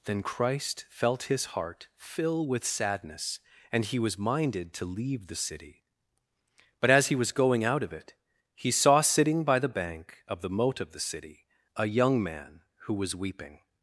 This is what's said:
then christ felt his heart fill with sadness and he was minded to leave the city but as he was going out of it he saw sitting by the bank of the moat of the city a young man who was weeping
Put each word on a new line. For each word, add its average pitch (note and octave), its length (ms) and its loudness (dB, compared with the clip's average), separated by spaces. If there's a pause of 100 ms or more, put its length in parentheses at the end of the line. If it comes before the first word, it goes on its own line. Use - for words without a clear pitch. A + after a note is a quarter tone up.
then G2+ 180 -4
christ - 640 -4
felt B2+ 340 -2
his C3+ 220 -2
heart F2 500 -8
fill D#3+ 520 -4
with B2 180 -2
sadness F#2+ 760 -4 (320)
and A#2 140 0
he B2+ 140 -2
was G#2+ 180 -2
minded G#2 560 -2
to - 120 -6
leave G#2+ 420 -6
the - 80 -10
city - 480 -10 (960)
but A#2+ 100 6
as C3+ 180 8
he D3 80 2
was B2 160 0
going B2+ 320 4
out B2+ 200 0
of E2 100 -8
it - 220 -16 (400)
he - 160 -2
saw C#3+ 300 8
sitting D#3 420 4
by C#3 160 4
the C3+ 100 0
bank E2+ 580 -8
of F2+ 140 -8
the F#2+ 80 -4
moat A#2 300 0
of F2+ 120 -6
the - 80 -16
city D#2 460 -10 (300)
a G#2+ 100 0
young B2 360 4
man D#2 400 -8 (220)
who A2+ 100 -4
was G2 220 -4
weeping F2 440 -8 (240)